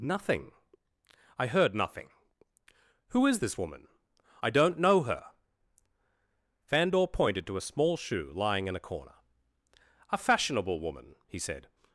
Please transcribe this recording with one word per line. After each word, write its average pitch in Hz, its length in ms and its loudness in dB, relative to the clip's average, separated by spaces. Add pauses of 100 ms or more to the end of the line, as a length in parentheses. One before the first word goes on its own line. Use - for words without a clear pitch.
nothing! 139 500 -4 (840)
I 127 100 -2
heard 117 280 2
nothing. - 340 -2 (1000)
Who 254 160 4
is 254 140 4
this 104 200 -4
woman? 73 300 -8 (560)
I 117 80 0
don't 156 280 4
know 185 240 6
her!" 107 280 -6 (1300)
Fandor 180 420 2
pointed 104 400 0
to 95 120 -6
a 92 40 -4
small 165 360 0
shoe 76 360 -6
lying 98 340 0
in 92 80 -4
a 87 40 -8
corner. 67 360 -12 (920)
"A 196 80 -2
fashionable 98 640 0
woman," 71 360 -10 (120)
he 90 120 -10
said. 67 280 -8 (260)